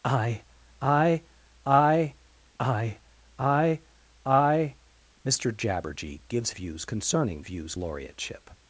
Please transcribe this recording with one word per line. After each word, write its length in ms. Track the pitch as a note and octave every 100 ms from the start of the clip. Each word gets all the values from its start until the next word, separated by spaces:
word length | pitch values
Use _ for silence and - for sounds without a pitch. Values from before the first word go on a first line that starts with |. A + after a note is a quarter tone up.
I 380 | B2 B2+ A2+ A2 - - _ -
I 400 | C3+ D3 E3 E3 - _ _ _
I 520 | C#3 C#3 D3 D#3+ D3+ - _ _ _ -
I 400 | B2 G#2+ A2 G#2 _ _ _ -
I 420 | C3 C#3+ E3 D#3 _ _ _ _
I 540 | C3+ C3+ C#3+ D#3 D3+ - _ _ _ _
Mister 260 | C3+ - B2
Jabberjee 680 | G#2 A2+ F2+ D#2+ C#2+ D2+ D2 -
gives 220 | A#2 A#2
views 340 | - F2+ D#2+
concerning 600 | - G#2+ - E3 B2 D2+
views 340 | D#2+ F2+ D#2 F2+
Laureateship. 720 | E2+ C#2+ C2 - - - - -